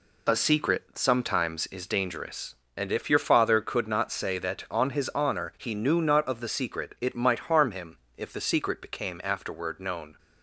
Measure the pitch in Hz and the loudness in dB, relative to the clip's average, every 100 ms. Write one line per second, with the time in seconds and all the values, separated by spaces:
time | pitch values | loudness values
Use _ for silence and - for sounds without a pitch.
0 | _ _ - 113 - 151 147 92 _ - | _ _ 0 0 4 2 4 0 _ -2
1 | - 127 117 95 85 82 - 92 - 101 | 2 2 2 0 0 -2 -8 -8 -2 -2
2 | 92 80 78 - - - _ - 98 110 | -2 -6 -8 -10 -12 -16 _ -8 -2 -2
3 | - 147 - 127 113 110 107 120 107 110 | 2 2 6 6 6 4 2 -2 0 -2
4 | - - 98 92 92 98 - 110 135 135 | -2 -4 -2 -2 -4 -6 -4 0 0 0
5 | 127 - 147 98 85 _ 120 104 120 170 | -4 -2 -2 -2 -6 _ -6 0 2 2
6 | 160 147 151 117 117 - 123 82 76 - | 4 2 2 -4 -4 -4 -4 -4 -8 -4
7 | 123 120 123 117 - 160 135 92 85 78 | -4 2 0 0 2 4 4 0 -10 -16
8 | _ - 107 110 - 160 - 92 - - | _ -10 -6 -4 0 0 0 -4 -6 -6
9 | 98 87 98 98 - 82 85 80 95 87 | -6 -6 -4 -2 -4 -6 -6 -4 -6 -6
10 | 78 - _ _ | -8 -16 _ _